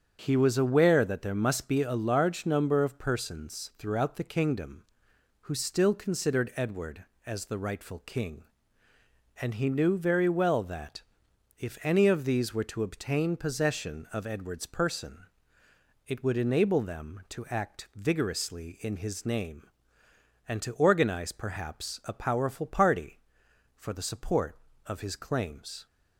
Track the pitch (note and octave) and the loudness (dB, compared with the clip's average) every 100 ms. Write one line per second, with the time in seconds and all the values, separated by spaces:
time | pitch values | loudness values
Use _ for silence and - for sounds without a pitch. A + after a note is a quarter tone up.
0 | _ - - C3+ C3 B2 C3 C#3 E3+ D#3+ | _ -8 2 6 6 4 4 6 8 8
1 | G2+ F#2+ G2+ G2+ A2+ C3+ - C3+ C3 A#2+ | 4 0 -2 2 2 0 0 0 0 0
2 | A2 B2+ E3+ E3+ E3+ D3 D3 C#3+ C#3+ - | 2 4 2 0 0 2 4 4 2 0
3 | C#3 A#2+ - E2 D#2 - - _ G#2 G#2+ | -2 -2 -4 -8 -10 -12 -12 _ -2 0
4 | C#3 - - E3+ D#3 A#2 D2 C#2 _ _ | 0 -2 -4 0 0 0 -6 -12 _ _
5 | _ _ _ _ - C#3+ - - G3 G3+ | _ _ _ _ -8 -6 -2 2 2 2
6 | - F3+ D#3 C3 A#2+ - B2 F#2+ D#2+ D2 | -2 0 2 2 0 -2 -4 -4 -8 -10
7 | - _ - G#2 - G#2 G2+ G2+ - F2+ | -20 _ -8 -8 -6 -4 -4 -6 -8 -14
8 | - C3 F#2+ D#2 - _ _ _ _ _ | -6 -6 -6 -8 -18 _ _ _ _ _
9 | _ _ _ - B2 G#2+ C3+ C3+ D#3+ F#3+ | _ _ _ -6 -6 0 0 2 2 2
10 | E3+ F3+ F3+ E3+ F3+ C3+ F2+ E2+ D2 - | 2 4 2 2 2 2 0 -8 -10 -16
11 | _ _ _ _ _ _ A#2+ - D3+ F3+ | _ _ _ _ _ _ -10 -6 2 6
12 | G3+ F3 C3+ B2+ A#2 A2 G#2+ - G#2 - | 6 4 2 2 2 -2 -4 -2 -4 -4
13 | - C#3+ E3 E3+ D#3 C3 D3+ - F2 D2+ | -2 0 0 -2 -4 0 0 0 -8 -10
14 | - A2 G#2+ G#2+ F#2 E2+ - - E3+ - | -6 -6 -4 -6 -6 -8 -8 -2 -2 -2
15 | D#3 - - _ _ _ _ _ _ _ | -10 -16 -20 _ _ _ _ _ _ _
16 | - B2+ C3 A#2+ A#2+ C3+ G3+ E3+ G2 D#2+ | -10 -2 0 2 4 4 4 2 0 -6
17 | D2+ G2 - - - A#2 G2+ - - G#2 | -10 -14 -14 -12 -4 -4 -4 -10 -18 -4
18 | G2+ D#3+ G#2+ E2 - E2+ E2 F2 A2+ F#2+ | 0 0 0 -2 -6 -8 -12 -8 -6 -4
19 | G#2 F#2+ A2+ A#2 F2 D2+ - _ _ _ | -6 -6 -4 -4 -4 -10 -20 _ _ _
20 | _ _ _ _ - A2 B2 - D#3+ F#3 | _ _ _ _ -8 -6 -6 4 4 6
21 | B2 F2 E2+ - G#2+ F2+ D#2 - - - | 2 0 -8 -8 -8 -6 -10 -8 -10 -10
22 | - - - A#2+ C3 C3 D3+ - F#3+ A2 | -12 -6 -2 0 -2 -4 -6 4 4 4
23 | D#2 - _ _ _ _ _ _ - F#2 | -4 -18 _ _ _ _ _ _ -8 -6
24 | - - - D#3+ D2+ - - - - G2+ | -6 -8 0 0 0 -8 -20 -18 -10 -8
25 | G2+ - - C#3 F2 C#2+ - - - _ | -6 -10 -4 -2 -2 -8 -14 -16 -18 _
26 | _ | _